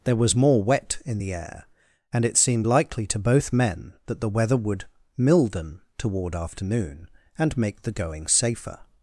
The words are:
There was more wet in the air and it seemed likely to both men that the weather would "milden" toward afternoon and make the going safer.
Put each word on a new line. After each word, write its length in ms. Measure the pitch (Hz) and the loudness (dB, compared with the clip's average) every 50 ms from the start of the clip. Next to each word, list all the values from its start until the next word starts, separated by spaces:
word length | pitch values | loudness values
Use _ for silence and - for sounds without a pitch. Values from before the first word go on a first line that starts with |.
| _ | _
There 120 | 127 123 | 0 2
was 200 | 110 120 107 - | 2 2 2 4
more 280 | 120 135 147 135 110 98 | 4 4 4 4 4 4
wet 360 | 107 135 135 - - - - - | 2 0 0 0 -6 -10 -10 -6
in 140 | 143 113 | -6 -6
the 160 | 104 95 95 92 | -6 -4 -6 -6
air 320 | 85 80 - - - - _ _ _ _ _ _ _ _ _ | -8 -8 -12 -14 -16 -18 _ _ _ _ _ _ _ _ _
and 120 | - 120 117 | -2 0 0
it 120 | 117 - | 2 2
seemed 300 | - - - 120 113 107 | 2 2 2 2 2 2
likely 420 | 113 120 143 160 - - - 107 | 4 4 4 2 2 -4 -8 -6
to 120 | - - 107 | -4 -4 -2
both 320 | 98 120 123 143 - - | 2 4 4 4 4 2
men 420 | - 123 127 107 82 82 - - - _ _ | 2 2 2 2 0 -6 -12 -16 -20 _ _
that 140 | - 117 - | -8 -6 -4
the 80 | 117 | -4
weather 300 | 110 101 113 113 110 135 | -2 0 0 2 2 2
would 260 | 123 107 104 101 95 - - _ _ _ _ _ | 0 0 -2 -4 -4 -6 -16 _ _ _ _ _
"milden" 640 | - 123 135 170 175 135 104 - 90 80 78 76 - _ _ _ | 0 4 6 6 6 4 2 -2 -6 -8 -8 -14 -16 _ _ _
toward 380 | - - 113 95 95 90 87 85 | -6 -4 -4 -2 -2 -4 -4 -6
afternoon 720 | 85 82 82 - - 101 95 113 120 98 73 71 78 82 - - - _ _ _ | -6 -8 -8 -8 -8 -4 -2 -2 -2 -2 -4 -8 -16 -18 -20 -20 -20 _ _ _
and 180 | - 160 156 - | -2 -2 0 0
make 280 | 131 110 104 - - - | 0 -2 -2 -4 -6 -8
the 80 | 120 | -8
going 360 | 104 - 90 82 78 78 78 | -4 -4 -6 -6 -6 -8 -4
safer. 560 | - - - 120 117 117 - - - 87 - - _ _ _ | -2 0 0 0 -2 -4 -4 -10 -14 -16 -16 -20 _ _ _